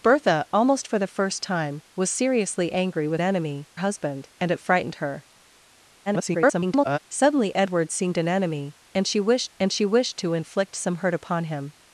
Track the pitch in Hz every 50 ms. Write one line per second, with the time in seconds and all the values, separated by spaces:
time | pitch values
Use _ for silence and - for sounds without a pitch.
0 | - 226 262 302 - 208 165 151 - _ - 208 240 262 277 262 - - - 208
1 | 196 185 - - 196 190 - - - - 190 170 156 147 143 151 _ _ _ 180
2 | 190 185 - - 254 262 262 233 196 - - - 180 165 - 185 185 185 170 165
3 | 151 151 165 160 170 190 196 180 160 151 143 143 147 _ _ 165 185 202 202 -
4 | - 147 139 135 135 - _ _ 185 175 175 - - - 185 180 - - 160 -
5 | 160 143 139 147 - _ _ _ _ _ _ _ _ _ _ _ _ _ _ _
6 | _ 196 208 175 - - 170 - 220 277 - 180 175 185 180 277 285 - 139 -
7 | _ _ - - 269 294 294 277 220 185 - 190 196 190 180 170 165 160 - -
8 | 190 180 170 180 165 165 180 196 196 170 156 143 143 143 - _ _ _ _ 190
9 | 196 - - 214 196 214 240 254 - - _ _ 190 196 - - 208 196 208 240
10 | 254 - - - - 170 165 165 160 - - 196 196 - - - - 190 180 160
11 | 185 185 170 165 - - 180 170 165 156 160 143 139 147 - _ _ _